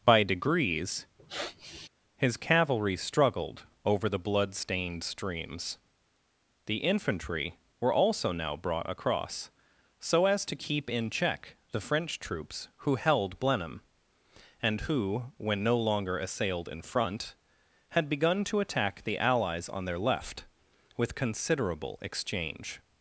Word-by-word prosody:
By 115 -3 +10
degrees, 95 - +1 1.1
his 125 -4 +2
cavalry 130 - +4
struggled - - +1 0.2
over 105 +1 +3
the 100 0 -1
blood 100 +1 +1
stained 90 -4 -2
streams; 85 -2 -5 0.9
the 105 - 0
infantry 145 - 0 0.2
were - - +4
also - - +4
now 80 -4 -2
brought - - -3
across, - - -2 0.5
so 170 +3 +4
as 200 0 +3
to - - -4
keep 150 -3 -3
in 115 -2 -1
check - - -1 0.2
the - - -2
French 155 +1 0
troops - - -7
who 140 - +2
held 100 - +2
Blenheim, 130 -11 0 0.8
and 110 -2 +2
who, 125 -2 -1
when 105 -2 -1
no 120 +2 +4
longer 105 -5 +1
assailed 95 -2 -2
in 80 +1 -9
front, - - -2 0.6
had 165 -3 +2
begun 165 +7 +3
to 205 0 +1
attack 100 - 0
the 110 - -2
Allies 105 -8 +2
on 95 -1 -6
their 85 -1 -3
left - - -1 0.5
with 120 -1 0
considerable 110 - -1
exchange. - - -4
110 Hz, 130 wpm, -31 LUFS, 95-140 Hz, 1.1 s, By